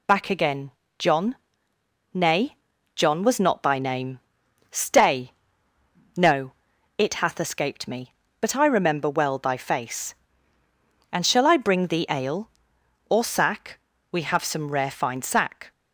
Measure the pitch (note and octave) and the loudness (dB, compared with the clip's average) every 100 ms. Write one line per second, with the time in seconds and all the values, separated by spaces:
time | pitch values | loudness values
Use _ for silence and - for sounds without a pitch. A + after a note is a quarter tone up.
0 | - G3 - F#3+ D#3+ C#3 C#3 _ _ _ | 2 0 0 -2 -2 -2 -10 _ _ _
1 | F#3 D#3 G#3 C4 _ _ _ _ _ _ | 0 2 0 -6 _ _ _ _ _ _
2 | _ F#3 E3+ E3+ C#4 _ _ _ _ - | _ 0 2 2 0 _ _ _ _ 0
3 | D#3+ D#3 A3 B3 F3+ - C#3 C3+ C3 B2+ | 2 4 0 2 2 2 0 0 -2 -4
4 | C3 B2+ _ _ _ _ _ - - C4 | -6 -12 _ _ _ _ _ -10 2 4
5 | G3 C3 B2+ _ _ _ _ _ _ _ | 4 0 -6 _ _ _ _ _ _ _
6 | _ - F3 C#3 C3 _ _ _ _ - | _ 2 4 4 -4 _ _ _ _ -2
7 | G#3 - F3 - D#3+ - C#3+ - - B2 | -2 0 -4 -4 -8 -4 -6 -6 -12 -12
8 | B2+ _ _ _ A3 B3+ D4+ A3+ E3+ D3+ | -14 _ _ _ -4 2 2 4 2 2
9 | D3+ C#3+ D3 C3+ C3+ B2+ - D3+ A#2 - | 0 0 0 0 -2 -4 -4 -4 -4 -10
10 | - - _ _ _ _ _ _ _ _ | -12 -14 _ _ _ _ _ _ _ _
11 | _ F3 F3 B3 C#4+ E4+ A3 F#3 F3+ E3 | _ -4 2 4 6 4 4 0 0 -2
12 | - C3+ C3 E3+ A3 _ _ _ _ _ | -2 -4 -4 -6 -10 _ _ _ _ _
13 | _ G#3+ A#3 - D#3 G#3 - - _ _ | _ 0 0 0 0 -2 -14 -20 _ _
14 | _ F3 D3 F3 - D#3+ D3 C#3+ C3+ - | _ -6 -2 -2 -2 -6 -2 -2 -2 -2
15 | C3 B2+ - A3+ D#3+ - - _ _ | -4 -4 -2 -2 -2 -8 -20 _ _